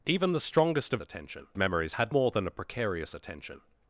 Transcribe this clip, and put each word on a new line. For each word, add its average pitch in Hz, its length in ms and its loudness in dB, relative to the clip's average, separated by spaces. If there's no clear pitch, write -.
Even 180 260 2
the 165 80 2
strongest 160 540 2
of 104 80 -2
attention 76 560 -12
memories 87 380 2
had 117 220 0
more 131 220 4
than 98 160 0
a - 40 -2
precarious 95 640 -4
attention. 73 480 -12